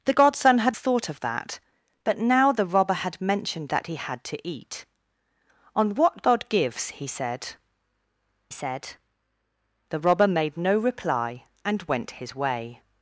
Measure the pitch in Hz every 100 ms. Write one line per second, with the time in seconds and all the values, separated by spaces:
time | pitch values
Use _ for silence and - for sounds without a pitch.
0 | - 269 285 277 262 247 220 226 262 247
1 | - 143 120 117 - - _ _ _ _
2 | - - 233 254 269 226 185 190 190 180
3 | 185 - 185 202 - 165 143 151 - 156
4 | - 131 - - 170 135 - - - _
5 | _ _ _ _ _ _ _ - 214 202
6 | 339 - 254 233 - 208 131 - - -
7 | 139 - 127 123 - - _ _ _ _
8 | _ _ _ _ _ - 135 131 - -
9 | _ _ _ _ _ _ _ _ _ 156
10 | 170 175 202 170 156 165 180 208 240 247
11 | 170 127 117 123 _ _ 202 214 - 127
12 | - - 123 135 139 120 117 120 _ _